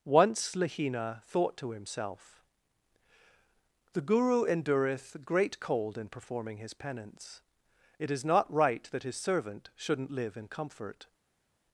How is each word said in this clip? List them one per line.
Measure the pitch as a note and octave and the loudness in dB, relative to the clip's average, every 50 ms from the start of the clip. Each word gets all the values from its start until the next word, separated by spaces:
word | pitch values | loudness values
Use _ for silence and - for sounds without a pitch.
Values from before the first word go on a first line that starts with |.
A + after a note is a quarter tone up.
| _ | _
Once | C#3+ C3+ D#3 F#3 A3 A3+ - - - - | 8 8 8 8 8 6 -4 -6 -4 -2
Lahina | F3+ F3+ D3+ - - D3+ C3+ B2 A#2 A2+ A2+ A2+ A2+ _ | -2 -2 -2 -2 -2 -2 -2 -2 -2 -4 -6 -8 -10 _
thought | - - F3 F3 F3 - | -4 0 0 0 0 -2
to | - D3 A#2+ | -6 -10 -8
himself,' | A2 G#2 G2+ - - B2 G#2+ G2+ F2+ - - - - - _ _ _ _ _ _ _ _ _ _ _ _ _ _ _ _ _ _ _ _ _ _ _ _ _ _ _ _ _ _ _ | -8 -8 -10 -10 -6 -6 -6 -6 -8 -12 -18 -20 -20 -20 _ _ _ _ _ _ _ _ _ _ _ _ _ _ _ _ _ _ _ _ _ _ _ _ _ _ _ _ _ _ _
The | F3+ | -4
Guru | C#3+ C#3 - A#3+ B3 B3+ B3 A#3+ A#3 | 0 2 4 4 4 4 4 4 2
endureth | - F3 E3 C#3 D3 C#3+ C3+ C3+ C3+ C3+ C3 - - - - C3+ | 2 0 0 2 2 2 4 4 2 0 -4 -8 -16 -18 -18 -6
great | - E3 F3+ G3+ - - - | 0 2 2 2 2 -2 -10
cold | - - C#3 A#2 G#2+ G#2+ G#2 | -2 0 0 0 0 -2 -6
in | A#2+ G#2+ G2+ | -8 -10 -10
performing | - A#2 - - B2 A#2+ A2 A2 G#2+ | -12 -14 -10 -8 -6 -6 -6 -6 -10
his | G#2+ A2+ A2 - | -10 -12 -14 -14
penance. | _ - C#3+ C3 A2+ G#2+ G#2 - - - - - - _ _ _ _ _ _ _ _ _ _ _ _ | _ -10 -8 -8 -8 -10 -12 -14 -18 -18 -18 -18 -20 _ _ _ _ _ _ _ _ _ _ _ _
It | D#3 C#3+ | -4 -4
is | C#3+ C3 B2+ | -4 -2 2
not | D#3 E3 G3+ - - | 4 4 4 4 2
right | D3 D3+ D#3 C3+ A#2 - - - | 2 4 4 4 4 -2 -6 -8
that | - C3 - | -8 -6 -6
his | C3 A#2 | -6 -8
servant | - - F#3+ F#3+ E3+ B2 G#2 G2+ - _ - _ | -4 -2 0 0 0 0 -4 -10 -10 _ -18 _
shouldn't | - - - D#3 C3 C3 C3+ | -10 -2 -2 -2 -2 -2 -6
live | C#3 C3 A#2+ A2 - | -4 -4 -4 -4 -6
in | A#2 G#2+ | -10 -12
comfort.' | G#2 - - D3+ C#3 - - A2 G2 - _ - _ _ _ _ _ _ _ _ _ _ _ _ _ | -10 -8 -8 -8 -8 -8 -10 -10 -10 -10 _ -20 _ _ _ _ _ _ _ _ _ _ _ _ _